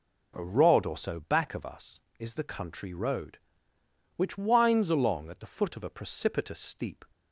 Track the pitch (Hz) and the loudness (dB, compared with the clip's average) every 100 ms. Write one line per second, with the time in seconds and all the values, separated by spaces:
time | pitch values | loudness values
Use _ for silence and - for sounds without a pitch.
0 | _ _ _ - 87 104 165 131 90 78 | _ _ _ -10 -2 4 6 6 4 -4
1 | - 82 76 151 151 87 67 - - - | -4 -6 -2 -2 0 -8 -8 -12 -16 -16
2 | _ _ 117 - 143 - 87 - 98 87 | _ _ -8 -6 -8 -6 -8 -6 -8 -4
3 | 117 117 73 - _ _ _ _ _ _ | -2 -4 -6 -16 _ _ _ _ _ _
4 | _ - 190 - 202 233 233 226 180 156 | _ -2 -2 0 4 6 6 4 4 4
5 | 120 80 80 90 - - - - 85 - | 2 0 -6 -12 -14 -2 -2 -2 -10 -8
6 | 101 - 220 - - 92 - - 110 - | -8 -2 0 -2 -4 -8 -8 -6 -6 -6
7 | - _ _ | -20 _ _